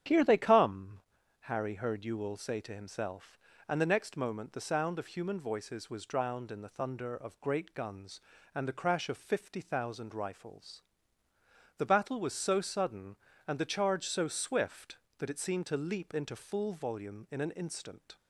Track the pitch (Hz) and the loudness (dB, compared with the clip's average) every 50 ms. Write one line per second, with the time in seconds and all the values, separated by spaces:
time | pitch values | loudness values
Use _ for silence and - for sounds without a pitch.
0 | _ - 302 330 285 233 226 202 - - 226 226 165 110 95 95 95 98 104 98 | _ 6 6 6 10 8 8 8 10 10 10 10 10 8 4 -6 -10 -12 -14 -18
1 | _ _ _ _ _ _ _ _ - - 120 110 107 104 104 95 120 120 110 104 | _ _ _ _ _ _ _ _ -6 -2 0 0 0 0 -2 -2 -2 -2 -2 -2
2 | 101 113 113 107 104 101 104 101 - - 120 107 - - 104 104 104 98 - - | -2 -4 -2 -2 -2 -4 -4 -6 -4 -4 -4 -4 -4 -8 -12 -10 -12 -8 -4 -2
3 | 110 95 92 95 - - - _ _ - - - - - 151 151 160 165 190 220 | -2 -2 -4 -8 -12 -20 -20 _ _ -20 -20 -18 -4 -2 2 2 4 4 4 2
4 | - - - 147 131 117 110 107 110 131 - 127 - - 165 151 156 170 175 160 | 2 -4 -4 -2 -2 -2 -2 -4 -8 -8 -8 -8 -4 0 0 2 2 0 -2 -4
5 | 131 - - 175 175 185 202 185 143 117 110 107 104 - 123 110 - - 120 107 | -8 -6 -6 -4 -4 -2 -4 -4 -2 -2 -2 -2 -2 -6 -10 -10 -8 -8 -10 -10
6 | 95 - - 131 127 123 123 123 123 110 110 104 104 101 _ - 135 131 131 117 | -8 -2 0 0 2 0 -2 -6 -6 -8 -10 -10 -10 -12 _ -4 -4 -4 -4 -6
7 | 123 120 120 - - 110 - _ - 139 139 156 160 - _ - 120 104 98 95 | -6 -6 -8 -8 -8 -12 -12 _ -2 0 0 0 -2 -6 _ -6 -6 -6 -6 -10
8 | 98 95 - - _ - - - - - _ 143 139 131 131 - - 175 175 156 | -12 -14 -16 -16 _ -20 -20 -20 -20 -8 _ -2 -2 -2 -4 0 2 2 2 4
9 | - - 127 - - - 214 - - - - 196 - - 156 131 120 117 113 110 | 2 -4 -4 -6 0 0 0 0 0 -8 -10 -10 -4 -2 -2 0 0 -2 -4 -8
10 | 117 107 107 110 101 98 95 - - 110 98 101 - - - - _ _ _ _ | -10 -6 -4 -4 -4 -4 -6 -10 -16 -16 -16 -16 -16 -18 -18 -18 _ _ _ _
11 | _ _ _ _ _ _ _ _ _ _ _ - - _ _ - 151 120 190 208 | _ _ _ _ _ _ _ _ _ _ _ -20 -20 _ _ -6 4 6 6 6
12 | 202 - 262 233 185 143 - - - - 190 196 185 - - 202 190 170 113 98 | 6 0 -4 -2 -2 -2 -2 -2 2 2 2 2 2 -2 0 0 0 0 -2 -8
13 | 95 98 101 _ _ - - - _ - 147 135 160 - - 202 202 196 190 185 | -10 -12 -14 _ _ -20 -20 -12 _ -4 -2 -2 -2 -2 2 2 4 4 2 2
14 | - - - 190 165 147 - - - - 262 226 131 - - - - - - _ | -2 -2 0 0 0 0 0 -4 -2 2 2 2 2 2 -2 -16 -18 -18 -20 _
15 | _ _ _ _ 147 135 143 - - - 180 180 180 - 160 139 147 170 214 190 | _ _ _ _ -6 -4 -4 -4 -2 0 0 0 0 0 -2 -2 0 -2 -4 -4
16 | 170 _ - 156 147 - 131 - - - - 202 208 214 185 156 147 123 113 107 | -4 _ -4 -4 -2 -2 -8 -10 -6 -4 -2 -2 0 -2 -2 -2 -2 -2 -2 -2
17 | 101 101 101 104 110 _ 143 135 143 165 - - 180 160 - - - - - 98 | -6 -8 -8 -10 -12 _ -4 -4 -4 -4 -2 -4 -6 -6 -6 -8 -10 -12 -14 -14
18 | _ - - _ _ | _ -20 -20 _ _